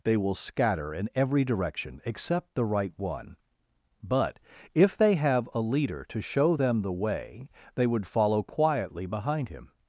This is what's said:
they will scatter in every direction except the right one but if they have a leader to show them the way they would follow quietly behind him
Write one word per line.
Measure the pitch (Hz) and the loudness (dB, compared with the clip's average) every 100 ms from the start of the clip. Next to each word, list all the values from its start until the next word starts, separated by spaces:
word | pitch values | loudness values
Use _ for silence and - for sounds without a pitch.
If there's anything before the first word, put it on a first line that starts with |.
they | - 110 | 2 2
will | 98 | 2
scatter | 95 - - 120 87 73 | -2 -6 0 0 0 -4
in | 80 107 | -4 -4
every | 127 131 143 | 0 2 2
direction | 127 104 85 - - 65 | 2 0 0 -4 -10 -8
except | - 110 - 175 _ | -8 -8 -2 -2 _
the | - | -4
right | 113 104 98 - | 0 0 -2 -4
one | 95 69 57 - _ _ _ _ _ _ | -6 -6 -10 -20 _ _ _ _ _ _
but | 92 131 80 - - - - | -2 0 0 -6 -20 -20 -4
if | - 196 - | 4 4 6
they | 214 | 4
have | 180 147 127 117 | 4 2 2 0
a | 117 | -2
leader | 113 139 135 73 69 | 0 0 0 -4 -6
to | 110 | -8
show | - 139 156 | -2 2 2
them | 156 131 117 | 4 2 2
the | 98 | 0
way | 90 107 85 58 87 135 - - | -2 -2 -2 -6 -14 -18 -20 -10
they | - | 0
would | 123 117 98 | 2 2 0
follow | 117 107 107 | 2 4 2
quietly | 104 - 156 143 92 82 | 0 0 0 0 -4 -6
behind | 90 107 120 156 117 | -6 -4 -2 -4 -4
him | 69 62 _ | -10 -16 _